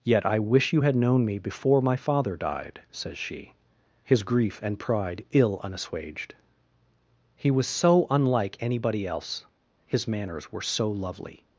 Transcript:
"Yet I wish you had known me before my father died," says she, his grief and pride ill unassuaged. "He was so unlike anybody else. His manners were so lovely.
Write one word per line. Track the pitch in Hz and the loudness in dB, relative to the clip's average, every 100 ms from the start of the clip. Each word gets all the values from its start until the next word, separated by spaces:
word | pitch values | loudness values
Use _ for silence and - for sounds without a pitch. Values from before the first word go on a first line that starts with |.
"Yet | 117 110 | 4 2
I | 95 107 | 4 0
wish | 107 131 - | 4 4 4
you | 160 | 2
had | 143 127 | 2 2
known | 123 127 110 | 4 4 2
me | 101 | -2
before | 98 - 131 139 | -6 -4 2 4
my | 131 127 | 4 0
father | - 143 117 85 | 0 0 -2 -4
died," | 80 69 69 - _ | -4 -4 -10 -16 _
says | - - 71 | -12 -12 -10
she, | - 71 69 _ _ _ _ _ | -10 -12 -14 _ _ _ _ _
his | - 123 | 2 2
grief | 98 123 107 - | 4 2 2 -2
and | 107 101 | -6 -4
pride | - 110 95 87 - | -2 -2 -2 -6 0
ill | 143 117 98 | 2 2 0
unassuaged. | 98 92 - 82 78 78 - - _ _ _ _ _ _ _ _ _ _ | -8 -10 -8 -8 -8 -12 -12 -16 _ _ _ _ _ _ _ _ _ _
"He | 143 | 0
was | 131 123 | 2 0
so | - 175 180 165 | 2 4 4 4
unlike | 143 131 123 98 - | 2 4 2 0 -4
anybody | 117 120 117 107 95 | -4 -2 -2 -2 -4
else. | 80 - - - _ _ _ _ | -6 -8 -12 -14 _ _ _ _
His | 123 - | -4 -2
manners | 107 98 80 - | -4 -4 -8 -10
were | 98 | -10
so | - - 107 | -8 -4 -2
lovely. | 101 92 90 82 - _ | -2 -6 -8 -14 -16 _